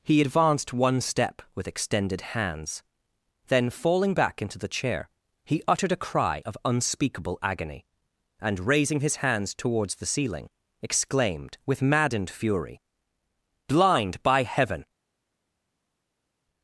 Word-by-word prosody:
He 150 -1 +5
advanced 150 0 +3
one 130 +1 +3
step - - -1
with - - -7
extended 95 -3 -2
hands, 85 -11 -5 0.6
then, 125 -2 +3
falling 185 - +2
back 160 -9 +1
into 100 - -8
the - - -6
chair, - - -3 0.3
he 155 +2 -2
uttered 195 -2 +2
a 180 - -1
cry - - 0
of - - -9
unspeakable 125 +2 -1
agony, 75 -3 -5 0.6
and, 105 -1 -3
raising 145 +1 +4
his 150 0 +1
hands 110 -8 0
towards 110 -6 -2
the - - -11
ceiling, - - -2 0.3
exclaimed, 95 - 0
with 135 0 -1
maddened 135 - +3
fury: 100 - -3 0.9
"Blind, 150 - +4
by 130 -1 +5
heaven!" 120 - -1
130 Hz, 125 wpm, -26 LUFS, 105-150 Hz, 0.9 s, He